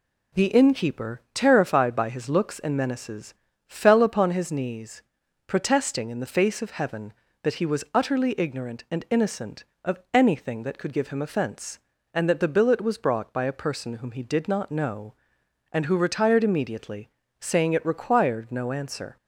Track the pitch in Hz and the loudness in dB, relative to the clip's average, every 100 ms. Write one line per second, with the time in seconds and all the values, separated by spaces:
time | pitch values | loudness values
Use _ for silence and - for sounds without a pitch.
0 | _ _ _ - 196 233 269 262 165 - | _ _ _ 0 4 6 6 4 -2 -4
1 | 113 120 _ - 269 247 175 147 123 117 | -10 -10 _ 0 6 6 6 4 2 0
2 | 113 127 120 160 214 - 156 139 131 120 | -2 -6 0 0 0 -6 -4 -2 -2 -4
3 | - 107 - _ _ _ _ - 214 220 | -8 -12 -14 _ _ _ _ 2 6 6
4 | 226 214 180 180 175 143 127 113 110 - | 4 2 0 0 -4 -4 -6 -8 -14 -20
5 | _ _ _ _ _ 190 - 269 - - | _ _ _ _ _ -2 2 0 0 -6
6 | 113 120 127 180 208 - 214 - 143 110 | -6 -6 -2 2 2 0 -10 -6 -6 -6
7 | 104 - _ _ 151 - 165 147 - 233 | -12 -16 _ _ -4 -2 -2 -2 0 -2
8 | 269 269 254 220 165 131 123 117 - 170 | 0 0 0 -2 -4 -4 -8 -10 -8 -8
9 | - 233 208 - 107 - - _ - 180 | 0 0 0 -2 -12 -12 -20 _ -6 -6
10 | _ 247 254 156 - 113 120 - - 143 | _ 4 4 2 -6 -8 -8 -8 -4 -4
11 | 131 139 151 214 135 - - - _ _ | -4 -6 -4 -2 -4 -6 -14 -16 _ _
12 | _ 165 170 170 170 143 240 240 220 208 | _ -2 0 2 2 2 4 2 0 -2
13 | 147 117 104 127 131 135 151 139 120 113 | -2 -2 -4 -4 -4 -4 -6 -6 -8 -10
14 | 123 120 120 151 - 196 - 151 143 104 | -10 -10 -4 -4 -2 -4 -4 -4 -4 -6
15 | 107 _ _ _ _ _ _ 160 147 180 | -14 _ _ _ _ _ _ -4 0 0
16 | 175 - 220 226 220 175 117 110 - 104 | 0 2 2 4 4 0 -2 -8 -10 -14
17 | 107 _ _ _ - 175 160 160 160 156 | -14 _ _ _ 0 2 2 0 -2 -6
18 | - 240 160 113 117 123 123 139 143 - | 2 2 4 0 -6 -6 -4 -6 -8 -10
19 | 104 - | -12 -14